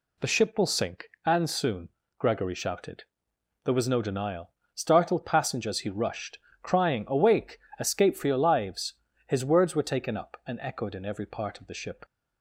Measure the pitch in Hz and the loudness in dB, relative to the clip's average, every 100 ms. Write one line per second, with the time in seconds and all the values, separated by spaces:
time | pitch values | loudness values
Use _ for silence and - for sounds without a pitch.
0 | _ _ 131 - 214 - 185 - 90 90 | _ _ -2 2 2 2 0 0 -2 -6
1 | - _ 160 170 160 - 135 92 85 _ | -20 _ 0 0 0 0 -2 -2 -10 _
2 | _ _ 123 110 92 90 98 90 - - | _ _ 0 0 -2 -4 -6 -6 -12 -18
3 | - _ _ _ _ _ - 127 123 123 | -20 _ _ _ _ _ 0 0 2 0
4 | 104 98 104 87 85 _ _ - - 160 | 0 -4 -4 -6 -12 _ _ -10 4 4
5 | 170 165 - 160 147 127 107 - 107 98 | 6 -2 2 0 2 -4 -4 -4 -4 -2
6 | 113 - - - _ _ - 180 175 120 | -4 -4 -14 -16 _ _ 0 2 2 0
7 | 101 135 214 180 - - _ - 120 - | 0 4 6 4 0 -20 _ -6 -6 4
8 | 196 - 143 131 160 147 98 90 - _ | 2 4 0 2 4 2 0 -8 -10 _
9 | _ _ _ 135 131 165 180 151 - 131 | _ _ _ -2 4 4 4 0 0 -2
10 | - 104 - - - 117 131 - 107 101 | -2 -6 -8 -14 -10 -8 -8 -6 -6 -4
11 | 98 107 101 - 104 - - - - - | -8 -6 -8 -6 -8 -8 -14 -10 -10 -12
12 | - _ _ _ | -18 _ _ _